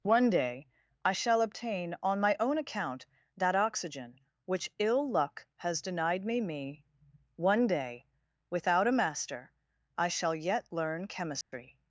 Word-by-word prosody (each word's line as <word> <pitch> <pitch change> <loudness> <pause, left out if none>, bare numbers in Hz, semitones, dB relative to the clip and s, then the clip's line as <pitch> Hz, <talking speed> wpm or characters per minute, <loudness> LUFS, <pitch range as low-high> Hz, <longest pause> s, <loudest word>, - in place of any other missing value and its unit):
One 230 +4 +6
day, 125 -1 0 0.4
I - - +5
shall 230 +4 +4
obtain 205 -6 -4
on 195 +1 +1
my 205 0 +5
own 260 +7 +2
account 205 - -4 0.3
that 185 0 +3
oxygen 155 - -1 0.3
which 185 -1 -2
ill 240 +7 +3
luck 150 - 0
has 175 -2 -2
denied 175 +1 -1
me 235 +2 0
me; 145 -6 -7 0.5
one 200 +8 +4
day, 130 - -3 0.4
without 175 +3 +3
a 250 +2 +4
master, - - -1 0.4
I 170 - +2
shall 170 -1 0
yet 180 +9 -1
learn 165 +1 -3
chemistry. 140 -9 -7
180 Hz, 140 wpm, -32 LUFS, 155-215 Hz, 0.5 s, One